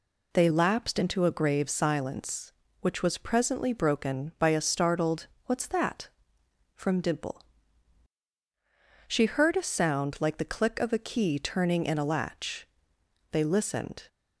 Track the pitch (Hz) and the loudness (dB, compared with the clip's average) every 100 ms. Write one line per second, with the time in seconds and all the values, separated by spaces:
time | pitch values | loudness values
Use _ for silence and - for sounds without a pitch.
0 | _ _ _ - 170 160 170 220 - - | _ _ _ 4 4 4 4 2 -2 -2
1 | 180 196 175 165 151 143 147 - 151 147 | -2 2 0 2 0 0 -2 0 0 0
2 | 131 143 - - - _ _ _ 185 - | -2 -6 -8 -10 -12 _ _ _ -4 0
3 | 175 - - 233 240 262 254 233 156 147 | -2 -2 0 0 2 -2 -2 0 0 2
4 | 139 131 147 _ 160 156 - - 170 175 | -2 -4 -6 _ 2 2 0 0 2 2
5 | 165 165 - _ - 247 - 370 247 - | 0 -2 -6 _ -4 -4 -2 -2 -2 -6
6 | - _ _ _ _ _ _ - 196 185 | -18 _ _ _ _ _ _ -6 -2 0
7 | 175 160 - - _ _ _ _ _ _ | 0 -4 -6 -10 _ _ _ _ _ _
8 | _ _ _ _ _ _ _ _ _ - | _ _ _ _ _ _ _ _ _ -20
9 | - - 220 - 311 359 - - 165 139 | -4 2 2 4 2 2 -2 0 0 2
10 | 139 - 156 - 160 - 226 - 233 226 | -2 0 -2 -2 -6 0 -2 0 -2 -2
11 | - - 190 143 - 185 180 175 165 156 | -2 -2 0 0 -2 0 2 2 0 0
12 | 147 156 - - - - - _ _ _ | 0 -2 -4 -8 -10 -10 -14 _ _ _
13 | _ _ _ 156 156 196 - 120 - - | _ _ _ 0 2 0 0 -6 -6 -10
14 | - _ _ _ | -18 _ _ _